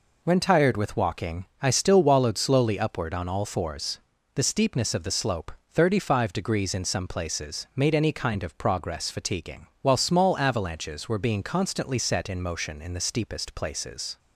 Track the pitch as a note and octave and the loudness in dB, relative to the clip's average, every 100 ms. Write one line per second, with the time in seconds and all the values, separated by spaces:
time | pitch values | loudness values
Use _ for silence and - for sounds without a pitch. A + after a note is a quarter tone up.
0 | _ _ - F3+ F3 F3 C#3 G#2 G#2 - | _ _ 2 2 6 6 6 4 -2 0
1 | F2+ - F2+ E2 - _ C3+ - - G3 | 0 -2 -6 -6 -10 _ 0 2 6 6
2 | D3 C3+ B2 G2+ - C3 A#2 G2+ G#2+ - | 8 6 4 0 2 4 4 0 -2 -2
3 | E2 F2 F2+ F#2+ G#2 A#2 E2 D2 - - | -4 -4 -2 -4 -2 -4 -4 -6 -8 -8
4 | _ _ _ - C3+ - A3 C3+ G#2+ G#2 | _ _ _ -2 -2 0 0 0 0 -2
5 | F#2+ - A2+ E2+ - - _ - F3 G3 | -2 -2 -2 -4 -6 -16 _ 2 4 4
6 | - C3 A2+ - F#2+ A2 F#2 F#2+ E2+ - | 2 2 2 -2 0 0 0 -2 -2 -4
7 | F2+ - D#2+ - D2+ - - - D3 D3+ | -4 -6 -6 -6 -8 -10 -8 0 2 4
8 | D#3 - B2 G2+ F2 _ A2+ F#2 F2 D#2 | 2 0 -4 -2 -6 _ 0 0 -4 -6
9 | - - - F2+ - B1+ - _ C3+ B2+ | -6 -6 -4 -6 -6 -14 -18 _ 2 2
10 | - F3 F#3+ D#3+ C#3 A#2+ F#2 D#2+ - D2 | 4 4 4 2 0 0 -4 -6 -8 -10
11 | - A2 A#2 G#2 - F3 F#3+ - - B2+ | -4 -2 0 -2 -2 -2 -2 -2 -2 -2
12 | - G2 E2+ F#2 F2+ E2+ - D2+ D#2 F2 | 0 -2 -2 -4 -4 -4 -6 -8 -8 -4
13 | - A#2+ G#2 D2 - - E2 - - A1+ | -2 -2 -4 -6 -8 -6 -6 -6 -10 -10
14 | - - _ | -10 -12 _